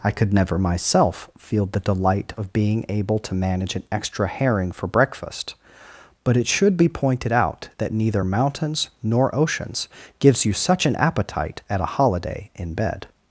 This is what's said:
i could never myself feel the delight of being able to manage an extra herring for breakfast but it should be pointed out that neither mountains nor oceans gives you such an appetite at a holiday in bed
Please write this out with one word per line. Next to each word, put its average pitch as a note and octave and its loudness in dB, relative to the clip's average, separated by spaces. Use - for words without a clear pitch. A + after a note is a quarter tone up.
i G#2+ 2
could G2+ 2
never F#2 2
myself F#2+ 0
feel G#2 -2
the G2 -4
delight F#2+ 0
of G2 -8
being G#2+ 0
able G#2 0
to - -6
manage F#2 -2
an F#2 -6
extra G#2 -2
herring G2 0
for - -8
breakfast - -2
but B2 4
it A#2 0
should G3 2
be E3+ 4
pointed B2+ -2
out A2+ 0
that - -2
neither A2 2
mountains C#3 -2
nor A#2 2
oceans - -2
gives C#3 6
you G#2 2
such - 0
an D3 2
appetite - -2
at G2 -2
a E2 0
holiday G2 0
in E2 -6
bed - -4